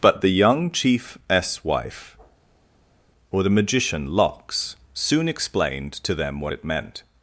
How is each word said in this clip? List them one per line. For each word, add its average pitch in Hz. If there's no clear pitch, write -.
But -
the 98
young 120
chief -
s -
wife, -
or 95
the 95
magician 101
Lox, -
soon 160
explained 71
to 98
them 71
what 73
it -
meant. -